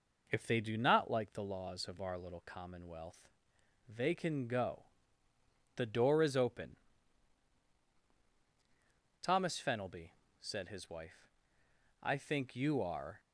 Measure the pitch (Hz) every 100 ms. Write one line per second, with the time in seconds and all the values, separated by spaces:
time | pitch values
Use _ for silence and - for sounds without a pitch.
0 | _ _ _ 113 - 113 110 110 131 214
1 | - 117 107 - 101 95 92 92 - 90
2 | 92 90 90 85 - 95 90 87 85 82
3 | 85 - - _ _ _ _ _ - 110
4 | 139 175 170 147 120 123 107 - - _
5 | _ _ _ _ _ _ _ - 117 117
6 | 127 151 156 131 123 - 69 - _ _
7 | _ _ _ _ _ _ _ _ _ _
8 | _ _ _ _ _ _ _ _ _ _
9 | _ _ - 185 180 - - 113 95 87
10 | 80 _ _ _ - 107 92 98 - 80
11 | 82 - - _ _ _ _ _ _ _
12 | - 139 - 147 123 123 143 143 90 76
13 | 71 104 _